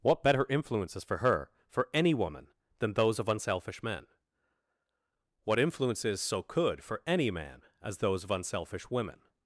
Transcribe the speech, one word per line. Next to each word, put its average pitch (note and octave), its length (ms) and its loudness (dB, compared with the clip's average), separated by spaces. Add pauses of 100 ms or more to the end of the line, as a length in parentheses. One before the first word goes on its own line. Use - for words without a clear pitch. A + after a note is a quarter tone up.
What D3+ 220 2
better C3+ 260 4
influences A2+ 540 -2
for F#2+ 140 -2
her, F2+ 340 2 (160)
for - 260 0
any D#3+ 220 4
woman, D2+ 320 -4 (320)
than G#2+ 140 0
those A2 260 4
of G#2+ 100 0
unselfish G#2 520 -2
men? G#2+ 240 -6 (1400)
what G#2+ 140 2
influences A#2+ 640 0
so G2+ 220 -2
could B2 400 0
for - 240 -8
any D#3+ 240 2
man D2 320 -10 (180)
as G#2 160 -8
those F#2+ 260 0
of F#2+ 60 -14
unselfish F#2 640 -4
women? A2+ 300 -4 (240)